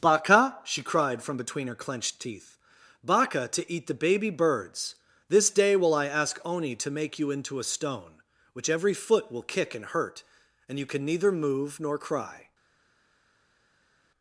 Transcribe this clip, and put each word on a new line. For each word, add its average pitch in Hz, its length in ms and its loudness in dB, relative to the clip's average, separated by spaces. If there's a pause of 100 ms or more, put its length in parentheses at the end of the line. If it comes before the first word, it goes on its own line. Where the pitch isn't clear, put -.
"Baka!" 196 600 6
she - 180 -6
cried 135 400 0
from 143 160 -6
between 127 300 -6
her 120 80 -8
clenched - 440 -8
teeth. - 380 -12 (460)
"Baka 165 460 2
to - 220 -4
eat 170 140 -4
the 156 80 -4
baby 196 380 0
birds! 143 640 -2 (340)
This 202 220 4
day 202 240 4
will 175 180 4
I 143 140 2
ask 147 360 -2
Oni 170 340 -4
to - 120 -6
make 147 300 -6
you 147 100 0
into 139 300 -6
a 117 100 -6
stone, 98 540 -6 (300)
which 123 140 -6
every 165 280 2
foot - 360 2
will 120 120 -6
kick - 320 -4
and 107 100 -10
hurt, 123 380 -4 (440)
and 135 120 -8
you 139 80 -6
can 139 180 -4
neither 170 260 2
move 143 480 -2
nor 147 200 -4
cry. - 500 -8 (1700)